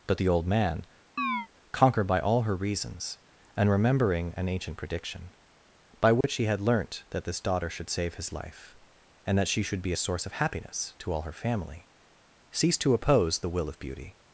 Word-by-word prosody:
But - - +2
the 95 - +1
old 85 -1 +3
man, 100 -2 +1 0.9
conquered 120 -6 +5
by 95 -1 +3
all 115 +4 +3
her 105 -4 0
reasons, 100 0 -4 0.4
and 100 0 +4
remembering 100 -6 +3
an 95 -1 -2
ancient 90 -3 -5
prediction, 90 +2 -8 0.7
by 110 +1 +7
which 135 +4 +2
he 120 - 0
had 105 -2 0
learnt 115 -1 0
that - - -5
this - - -4
daughter 90 -3 -1
should - - -8
save 85 -1 -2
his - - -6
life, - - -12 0.5
and 100 0 +2
that 100 -3 +2
she 110 - +2
should 100 -2 -4
be 90 -1 -2
a 85 - -1
source 90 0 -1
of - - -10
happiness - - -3
to - - -5
all 80 - -2
her 80 -1 -9
family, 105 -2 -5 0.6
ceased 165 +1 +3
to 135 -4 +5
oppose 115 - +4
the 90 - -4
will 85 -3 -2
of - - -14
Beauty. 65 -1 -11
95 Hz, 195 wpm, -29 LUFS, 85-110 Hz, 0.9 s, by